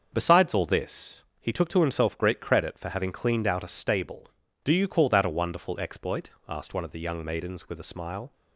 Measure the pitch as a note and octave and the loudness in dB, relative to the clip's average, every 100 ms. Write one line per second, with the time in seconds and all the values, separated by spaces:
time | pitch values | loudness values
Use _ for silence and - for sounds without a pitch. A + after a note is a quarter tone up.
0 | _ - - F3 F3+ G2+ E2+ F2+ - - | _ -2 6 6 6 0 2 0 0 -6
1 | - - _ _ - - F3 F#3 D3+ - | -6 -10 _ _ -6 -2 0 4 2 4
2 | A2 - G#2+ - - A#2 E2 - F#2 F#2 | 0 2 0 0 2 2 2 -6 -6 -4
3 | F#2 - A#2+ A#2 G#2 F2+ F2+ - - G#2 | -4 -2 -2 0 0 -2 -2 -2 2 0
4 | E2 D2+ - _ _ _ - F3 G3 - | -2 -10 -16 _ _ _ 0 2 2 2
5 | C3+ G2+ F#2 D#2+ F2 E2+ - F2+ F2+ - | 4 4 4 0 -2 -4 -6 -6 -6 -6
6 | F2+ A2 - _ - D#2 - F#2+ E2 E2 | -4 -4 -6 _ -10 -8 -6 -6 -6 -6
7 | E2+ E2+ D#2+ E2 F2 F#2 - E2 E2+ F2 | -6 -4 -4 -4 -6 -10 -10 -8 -8 -8
8 | E2+ F#2+ B2+ _ _ | -8 -8 -10 _ _